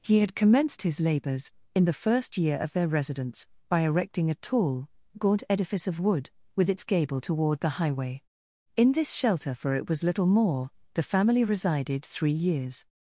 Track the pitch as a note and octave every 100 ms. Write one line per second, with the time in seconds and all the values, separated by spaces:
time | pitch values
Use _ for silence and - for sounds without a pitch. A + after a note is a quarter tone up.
0 | - G#3+ G#3 - G#3 B3 D4+ - F3+ D3+
1 | E3 D3+ C#3+ C3 - - - F#3 F3 D3
2 | A3 B3 B3 - D#3+ C#3+ D#3 F3+ E3+ D#3
3 | C#3+ C3+ B2+ - - - _ E3+ D#3+ D#3
4 | F#3+ - D#3+ D#3 - B3+ E3 B2+ C#3 -
5 | _ G#3+ G3+ G3+ - G3 F#3 F#3 - E3
6 | G3 E3 - - - - F#3 F#3+ - F3+
7 | D3+ C3+ - D#3 D#3 D3+ D#3 C#3 D#3+ C3+
8 | B2+ C3 _ _ _ _ _ - A#3+ C4+
9 | D4+ - A#3+ F3 C#3+ B2 C#3 C3+ - D#3+
10 | E3+ F3 F3+ G#3 G#3+ C3 C3 - - -
11 | - F#3+ G#3+ A#3+ A3 G3+ F#3 D3 C#3 C#3
12 | - - D3+ D#3 F3 D3+ B2+ B2+ - _